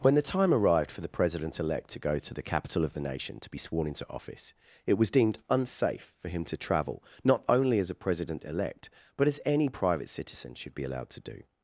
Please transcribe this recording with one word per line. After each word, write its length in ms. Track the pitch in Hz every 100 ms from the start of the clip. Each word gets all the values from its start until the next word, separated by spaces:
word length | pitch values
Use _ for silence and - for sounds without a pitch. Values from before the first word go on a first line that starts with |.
When 120 | 135
the 80 | 143
time 280 | - 190 190
arrived 380 | 131 101 82 76
for 120 | -
the 140 | 85
President 440 | - 87 82 78 -
elect 320 | 80 73 -
to 80 | -
go 180 | 76 73
to 160 | -
the 80 | -
capital 420 | - 78 - 90
of 100 | 78
the 80 | 76
Nation 380 | 69 67 - 53
to 120 | -
be 80 | -
sworn 280 | - 82 78
into 220 | 71 -
office, 460 | 64 - - - _ _ - -
it 80 |
was 160 | 101 110
deemed 300 | 139 110 104 -
unsafe 640 | 131 123 - 101 - - _
for 120 | 87
him 160 | 85 82
to 100 | -
travel, 480 | - 85 67 - - -
not 220 | 131 127 -
only 280 | 123 131 110
as 100 | 90
a 100 | 87
President 460 | 98 85 78 80 -
elect, 420 | 80 92 - - - _ -
but 100 | 143
as 140 | 143
any 240 | 147 147 143
private 400 | - 92 82 53
citizen 460 | - - - 64
should 200 | 62 -
be 100 | -
allowed 260 | 67 64 60
to 100 | -
do. 220 | - 50 - _